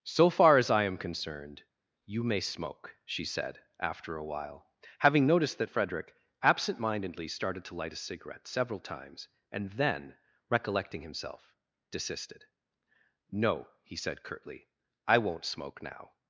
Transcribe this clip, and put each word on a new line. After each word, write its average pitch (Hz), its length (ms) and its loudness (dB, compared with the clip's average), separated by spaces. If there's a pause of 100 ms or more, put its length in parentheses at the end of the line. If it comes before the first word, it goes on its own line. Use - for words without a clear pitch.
"So 170 280 6
far 160 260 10
as 123 140 4
I 107 120 6
am 95 140 0
concerned, 73 640 -8 (400)
you 107 180 -4
may 107 200 0
smoke," - 540 -8 (100)
she - 180 -6
said - 360 -6 (200)
after 82 360 -6
a 78 80 -6
while, 73 460 -8 (280)
having 143 280 8
noticed 160 320 4
that 110 120 0
Frederick 90 480 -4 (260)
absent - 380 2
mindedly 98 480 -2
started 90 380 -4
to 90 100 -12
light 80 180 -6
a - 80 -10
cigarette - 460 -10
several 120 320 -2
times 69 480 -14 (240)
and 101 200 -6
then, 98 460 -4 (320)
recollecting 101 520 -2
himself, 76 540 -12 (360)
desisted. - 540 -8 (840)
"No," 98 400 0 (140)
he - 120 -14
said - 280 -6
curtly, - 420 -12 (400)
"I 117 140 8
won't 90 260 -2
smoke - 340 -10
now." - 340 -14 (160)